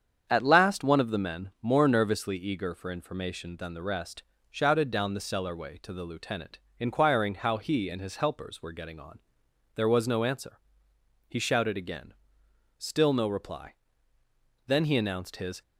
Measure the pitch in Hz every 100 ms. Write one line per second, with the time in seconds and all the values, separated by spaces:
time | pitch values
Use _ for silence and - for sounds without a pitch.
0 | _ _ _ 117 135 165 190 - 135 139
1 | 117 107 92 82 95 _ 113 135 147 117
2 | 107 104 - 95 98 95 92 87 92 90
3 | - 92 90 87 87 85 90 85 95 92
4 | 85 - _ _ _ - 147 156 143 107
5 | 101 101 - 101 92 85 71 85 - 90
6 | 85 82 - 98 76 - _ _ 120 -
7 | 151 127 104 95 117 110 - 139 92 92
8 | 98 - 151 123 - - 82 82 82 80
9 | 73 - _ _ _ _ _ - 110 120
10 | 117 117 117 135 - - _ _ _ _
11 | _ _ _ 120 - 123 110 101 87 80
12 | - - _ _ _ _ _ _ - -
13 | 151 131 107 98 - 76 71 _ _ _
14 | _ _ _ _ _ _ - 139 156 135
15 | 104 92 90 - 92 90 _